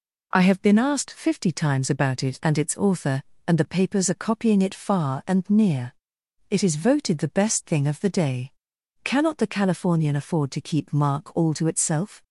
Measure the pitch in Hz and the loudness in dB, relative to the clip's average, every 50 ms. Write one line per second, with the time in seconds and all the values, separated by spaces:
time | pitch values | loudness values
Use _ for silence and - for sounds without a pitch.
0 | _ _ _ _ _ _ - 185 180 190 190 185 - 208 202 214 247 285 294 262 | _ _ _ _ _ _ 2 4 4 4 2 4 4 4 4 4 4 2 -2 -2
1 | - - - - - 330 311 - - 190 143 - 160 147 139 131 135 - 143 135 | -4 -8 -12 -4 -4 -4 -4 0 -2 -4 -2 0 0 0 0 0 0 -2 -2 0
2 | 147 131 127 - 143 131 127 - - 160 151 151 147 - - - 190 202 185 - | 0 -2 -2 -2 -4 -6 -6 -2 -2 0 0 0 -2 -4 -4 -2 0 0 0 0
3 | - 147 135 135 - - - - _ - 170 156 156 _ - 175 190 - - 202 | -2 -4 -4 -4 -6 -12 -20 -10 _ 0 0 0 0 _ 0 0 0 0 0 -2
4 | 180 - 170 _ - - 226 _ - 226 208 196 190 190 - - - - 202 185 | 0 0 -4 _ -2 -4 -4 _ 2 2 2 2 2 0 -4 -8 -4 -2 -2 0
5 | 156 135 131 139 - - 185 190 180 - 208 214 220 190 147 127 123 123 _ _ | 0 -2 -4 -4 -4 -2 -2 -2 0 2 2 4 4 2 0 -2 -4 -8 _ _
6 | _ _ _ _ _ _ _ _ _ _ 208 185 214 185 151 147 165 233 285 302 | _ _ _ _ _ _ _ _ _ _ -2 0 2 0 0 2 2 2 2 2
7 | - - 175 143 - 147 _ 196 202 220 - - - - 170 147 139 147 147 - | 0 -2 -2 -2 -2 -2 _ 0 0 0 -2 -4 -4 -2 -2 0 0 0 -2 -2
8 | - 196 - 196 165 135 127 123 127 - _ _ _ _ _ _ _ _ _ _ | -4 -2 0 0 -2 -2 -2 -6 -8 -10 _ _ _ _ _ _ _ _ _ _
9 | _ - 240 277 302 320 311 - 226 - - 196 202 185 170 - - 180 170 160 | _ -2 0 0 0 0 0 -2 -4 -2 0 0 0 0 0 0 0 0 2 2
10 | 160 147 143 143 - - - 160 143 135 - 151 - - 165 147 - - - 147 | 2 2 0 -2 -2 -2 -2 -2 0 -2 -4 -8 -6 -2 -2 -2 -2 0 0 0
11 | 147 143 139 143 - - - - 165 160 147 - 160 160 170 - - - 165 151 | 2 2 0 -2 -6 -6 -2 0 0 0 0 0 -2 -2 0 -2 -2 0 0 -2
12 | 190 - - - _ _ | -2 -6 -10 -20 _ _